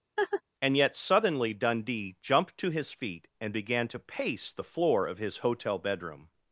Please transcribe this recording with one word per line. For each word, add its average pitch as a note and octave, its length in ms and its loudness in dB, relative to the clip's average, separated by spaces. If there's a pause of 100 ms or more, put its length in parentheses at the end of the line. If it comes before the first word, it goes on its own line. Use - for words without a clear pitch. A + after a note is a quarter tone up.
(600)
And C3+ 160 4
yet C#3 180 4
Suddenly D#3+ 580 2
Dundee A2 680 -2
jumped D3+ 360 2
to F#3 120 -2
his D#3 220 -4
feet F2+ 380 -8 (120)
and G#2+ 120 -4
began A#2 380 0
to - 100 -10
pace - 540 -6
the - 100 -10
floor B2+ 440 2
of F2 120 -6
his G#2+ 200 -4
hotel A2+ 400 -2
bedroom. E2+ 500 -4 (240)